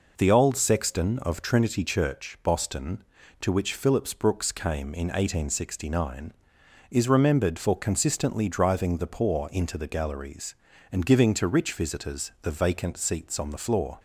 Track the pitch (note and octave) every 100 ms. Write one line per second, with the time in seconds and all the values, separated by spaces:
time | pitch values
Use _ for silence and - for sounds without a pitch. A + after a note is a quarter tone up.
0 | _ - F#2+ A2+ C#3 C3 - A2 - -
1 | F2 B2 E2+ E2 - A#2+ A2+ - F2 G2+
2 | D2 - - - - E2+ - C2 C#2 G2+
3 | _ _ - _ - F#2 G2 - C#3 C3+
4 | - - G#2+ G#2 - - F2+ D2 C#2 D#2+
5 | E2+ F2+ G2 E2+ D2 - F2 - D2+ E2
6 | D2+ C2 D#2 - _ _ _ - _ B2
7 | A#2+ C3+ D3 D3 F#2+ E2 - F#2+ - F#2+
8 | D3+ - - - G#2 E2+ F#2 F#2+ F#2 E2+
9 | - - A#2 D#2 D2+ F#2+ E2+ D#2 D2+ D#2+
10 | D#2 C#2 C#2 D2+ - - _ - _ F#2+
11 | F2+ B2+ A2+ G2+ F2+ C#3 E3 - D#2+ E2
12 | - C#2+ - _ F2 D2+ F2+ F2 F2+ -
13 | - E2+ - - D2 D2 - G#2+ C#2 -